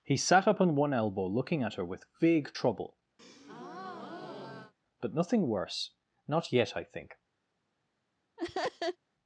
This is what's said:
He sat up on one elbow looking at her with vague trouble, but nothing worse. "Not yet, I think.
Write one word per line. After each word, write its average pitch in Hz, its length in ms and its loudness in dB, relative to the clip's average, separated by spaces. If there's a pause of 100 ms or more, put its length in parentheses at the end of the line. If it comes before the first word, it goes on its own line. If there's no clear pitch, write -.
He 139 140 0
sat 185 300 6
up 214 120 4
on 180 160 6
one 143 200 2
elbow 101 320 0
looking 135 340 -2
at 113 140 -4
her 92 100 -4
with 90 220 -10 (120)
vague 165 360 2
trouble, - 460 -2 (2000)
but 123 160 -6
nothing 180 320 0
worse. - 480 -4 (320)
"Not 156 240 -2
yet, 120 240 2
I 85 80 -6
think. - 340 -16 (2000)